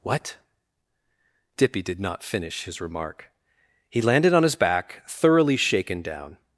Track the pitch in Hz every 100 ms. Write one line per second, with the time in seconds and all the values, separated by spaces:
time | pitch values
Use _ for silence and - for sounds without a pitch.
0 | - 135 - - _ _ _ _ _ _
1 | _ _ _ _ _ - 131 98 90 90
2 | 98 87 - 107 82 - - - 85 82
3 | 78 - - _ _ _ _ _ _ 120
4 | 113 131 180 175 160 - 92 90 - -
5 | - - 160 165 147 131 - 101 - 90
6 | 82 76 71 - _